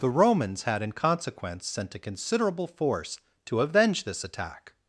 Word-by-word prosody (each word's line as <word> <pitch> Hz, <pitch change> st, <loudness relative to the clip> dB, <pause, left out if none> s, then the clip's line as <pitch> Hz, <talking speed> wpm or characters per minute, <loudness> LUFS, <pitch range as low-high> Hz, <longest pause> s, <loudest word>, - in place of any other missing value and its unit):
The 130 Hz, -, +3 dB
Romans 155 Hz, -, +4 dB
had 110 Hz, -3 st, 0 dB
in 110 Hz, 0 st, -4 dB
consequence 155 Hz, -, -2 dB
sent 100 Hz, -2 st, -5 dB
a -, -, -11 dB
considerable 185 Hz, -, -1 dB
force 160 Hz, -4 st, -3 dB, 0.2 s
to -, -, -1 dB
avenge 205 Hz, +5 st, +5 dB
this 100 Hz, -4 st, -5 dB
attack. -, -, -10 dB
150 Hz, 160 wpm, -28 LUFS, -, 0.2 s, avenge